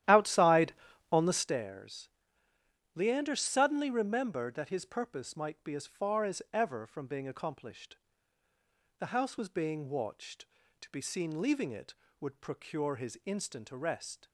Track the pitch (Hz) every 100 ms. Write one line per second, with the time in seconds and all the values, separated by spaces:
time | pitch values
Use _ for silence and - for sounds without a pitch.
0 | - 214 202 - 170 165 165 - - -
1 | _ 165 170 170 - 135 101 98 104 -
2 | - _ _ _ _ _ _ _ _ 165
3 | 208 262 302 277 - 262 285 294 285 240
4 | 208 233 254 135 120 120 147 185 - -
5 | 240 139 120 156 151 156 - 143 - -
6 | 202 214 208 180 - 214 220 123 110 -
7 | 131 139 135 127 165 139 117 95 - -
8 | _ _ _ _ _ _ _ _ _ _
9 | 175 240 269 - 208 - 160 156 139 139
10 | 107 - - - - _ _ _ - 170
11 | - 190 165 156 247 285 160 107 - -
12 | _ _ 143 - - 135 - 160 143 131
13 | 123 - - 202 - 131 107 127 165 127
14 | - - -